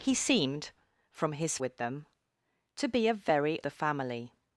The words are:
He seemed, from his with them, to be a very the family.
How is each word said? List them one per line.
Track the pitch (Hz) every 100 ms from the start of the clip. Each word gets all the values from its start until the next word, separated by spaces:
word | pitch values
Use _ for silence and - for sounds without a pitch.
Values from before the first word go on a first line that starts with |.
He | -
seemed, | 254 - 254 135 143 - _ _ _ _
from | - 156
his | 147 160 -
with | 127 -
them, | 120 139 151 _ _ _ _ _ _ -
to | 285
be | 240 220
a |
very | 220 - 151 147 165
the | 143
family. | - 156 143 127 120 120 _ _